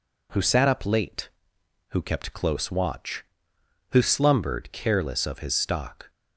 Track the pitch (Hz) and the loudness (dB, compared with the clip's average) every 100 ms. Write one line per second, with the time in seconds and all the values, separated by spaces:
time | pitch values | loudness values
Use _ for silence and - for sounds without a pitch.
0 | _ _ _ 104 - 123 139 131 98 110 | _ _ _ -2 2 4 4 2 0 0
1 | 92 - - _ _ _ _ _ _ 90 | 0 -8 -12 _ _ _ _ _ _ -4
2 | - 82 - - 85 73 - 90 92 64 | -2 -6 -6 -2 -2 -2 -2 -2 -2 -4
3 | - - - _ _ _ _ _ _ 127 | -10 -12 -14 _ _ _ _ _ _ 4
4 | 120 - 143 135 82 58 - - 113 101 | 4 2 4 4 0 -4 -8 -6 0 0
5 | 76 65 76 69 73 - - 82 69 - | 0 -4 -6 -6 -4 -4 -2 -4 -6 -14
6 | - _ _ | -20 _ _